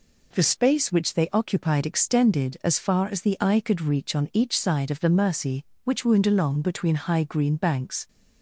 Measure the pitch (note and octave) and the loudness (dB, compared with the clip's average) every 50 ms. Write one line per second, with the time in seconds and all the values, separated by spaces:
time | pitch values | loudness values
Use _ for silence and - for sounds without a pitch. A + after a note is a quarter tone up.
0 | _ _ _ _ _ _ - - E3+ - - _ B3+ C4 D4 D4 - - F3 F3 | _ _ _ _ _ _ -2 0 0 0 0 _ 2 2 2 2 0 0 0 0
1 | E3+ - - E3+ D#3+ - - G#3+ A3+ - - - - D#3+ D3+ C#3+ - D3+ - - | 0 0 -2 -2 -2 0 0 -2 -2 0 -4 -2 0 0 0 0 0 -2 -4 -4
2 | - - - A#3+ B3 A3+ E3 D3+ C3 C3 C3 - - F3 D#3+ - - - F#3 F3+ | -2 0 2 4 4 4 2 2 -2 -2 -6 -4 -2 -2 -2 0 0 0 0 0
3 | F#3+ - G3 F#3 - G#3+ F#3+ - - F#3+ G3+ A3 - - G#3 E3+ D#3+ D3 D3 C#3 | 0 -2 -4 -2 -2 -2 -2 0 0 2 2 0 2 0 -2 0 0 0 0 0
4 | - - - D3 D3 - - G#3 B3 A#3+ - - - F#3+ D#3+ C#3+ C#3 B2+ D3 - | -2 -2 -2 -2 -4 -2 0 -2 -2 -2 -4 -4 -2 0 0 0 -2 -4 -4 0
5 | - E3 E3+ F#3+ G3+ G3 D#3+ - - C3+ C3 C#3 - - - - _ B3+ C4 - | 2 2 2 2 2 0 -2 -2 -4 -4 -4 -4 -8 -12 -20 -8 _ -4 -4 -2
6 | - A#3 A3+ G3+ F#3 G#3 G#3 G3 E3 C#3+ C#3 D3 D3+ F#3 F3 - - E3 D#3+ D3 | 0 2 2 4 4 4 2 2 2 0 0 0 -2 -2 -4 0 0 0 0 0
7 | - - E3+ E3 D#3 D3 - D3+ D3 C#3+ D3+ D#3 - E3+ D3 C3 B2+ - - - | 0 0 0 0 0 -2 -2 0 0 0 0 0 0 -2 -2 -2 -4 -6 -10 -12
8 | - _ _ _ _ _ _ _ | -12 _ _ _ _ _ _ _